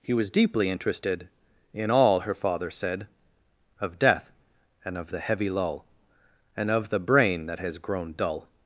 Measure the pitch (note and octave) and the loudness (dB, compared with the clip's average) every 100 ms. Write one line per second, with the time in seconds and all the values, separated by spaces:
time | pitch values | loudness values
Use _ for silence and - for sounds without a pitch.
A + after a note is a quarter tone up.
0 | - A#2+ G2+ - A3+ A2+ F#2+ F#2 A2 - | 0 0 2 2 4 2 0 0 -2 -2
1 | G2+ F2+ - _ _ _ _ G#2+ A2 B2 | -4 -4 -8 _ _ _ _ -6 2 6
2 | A#2+ F#2 G2+ G2 G2 E2+ E2+ - F#2 F#2 | 6 6 0 -2 -2 -2 -4 -4 -4 -4
3 | G#2 _ _ _ _ _ _ _ F#2+ F2 | -8 _ _ _ _ _ _ _ -8 2
4 | C3+ F2 - _ _ _ _ _ G2 F2+ | 2 2 -4 _ _ _ _ _ -8 -8
5 | E2 F2 - G#2 G2+ F#2+ F2 C#2+ _ _ | -8 -8 -4 -2 -2 -2 -4 -6 _ _
6 | _ _ _ _ _ - G#2+ A2+ G#2 G#2 | _ _ _ _ _ -6 0 0 0 -4
7 | F2 C3+ A2 F2 D#2+ E2 F2 D2+ - F#2+ | 2 4 4 0 -6 -6 -6 -8 -6 -6
8 | E2 D#2+ F#2 D#2 - _ | -6 -4 -4 -4 -10 _